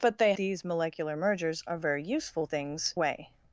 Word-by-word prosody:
But 235 -2 +4
they 215 -3 +7
these 195 -3 -2
molecular 165 -3 -2
mergers 165 -3 +1
are 170 0 -3
very 145 -3 0
useful 215 - -2
things 150 0 -2
way. - - 0
165 Hz, 170 wpm, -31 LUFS, 155-195 Hz, -, they